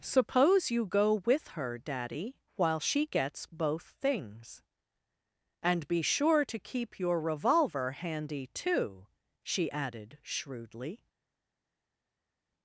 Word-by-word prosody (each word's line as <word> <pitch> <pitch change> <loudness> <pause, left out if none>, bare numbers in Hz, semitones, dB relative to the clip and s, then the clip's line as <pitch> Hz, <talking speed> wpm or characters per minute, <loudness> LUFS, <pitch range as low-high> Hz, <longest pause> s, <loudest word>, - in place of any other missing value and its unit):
"Suppose 275 +7 +5
you 235 -2 +1
go 205 +3 +4
with 235 - +2
her, 125 -7 -5
Daddy, 140 - -6 0.2
while 165 -4 +2
she 290 - +2
gets 145 - -2
both 160 -1 -2
things. 120 - -4 1.0
And 175 -3 +1
be 170 +1 +1
sure 295 - +4
to 225 - -5
keep 235 +2 -6
your 175 -2 +1
revolver 155 - +2
handy, 150 -3 -5
too," 105 - -2 0.4
she - - 0
added 130 -2 -6
shrewdly. 125 - -7
165 Hz, 110 wpm, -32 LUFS, -, 1.0 s, Suppose